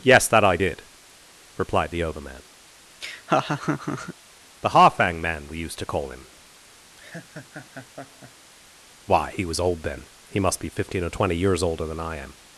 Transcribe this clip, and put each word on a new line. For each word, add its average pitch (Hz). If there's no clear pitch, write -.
"Yes, 127
that 110
I 92
did," 87
replied 82
the 85
overman. 71
"The 113
Harfang 107
man, 80
we 78
used 82
to 98
call 71
him. 64
Why, 80
he 98
was 82
old 87
then! 71
He 104
must 92
be 82
fifteen 95
or 82
twenty 92
years 90
older 82
than 80
I 82
am. 69